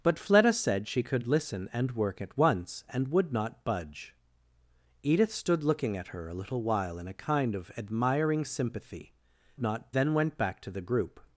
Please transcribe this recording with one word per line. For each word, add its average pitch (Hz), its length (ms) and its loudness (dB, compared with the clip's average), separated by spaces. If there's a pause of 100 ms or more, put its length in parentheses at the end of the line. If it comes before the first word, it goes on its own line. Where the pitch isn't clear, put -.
But 165 140 4
Fleda 214 360 6
said 107 340 0
she 123 160 0
could 117 240 -2
listen 117 440 0
and 127 200 -2
work 107 300 -2
at 95 160 -8
once, 131 520 0
and 131 200 -4
would 170 220 2
not 113 320 -2
budge. 85 520 -6 (880)
Edith 180 280 4
stood 170 320 0
looking 139 340 0
at 90 120 -8
her 85 180 -8
a 82 60 -8
little 104 300 -4
while 98 340 0
in 87 100 -8
a - 60 -10
kind 139 420 0
of 90 220 -8
admiring 131 680 0
sympathy, - 680 -6 (460)
not 113 320 -4
then 135 200 2
went 151 240 0
back 95 240 -2
to 101 100 -10
the 95 100 -6
group. 98 380 -2 (180)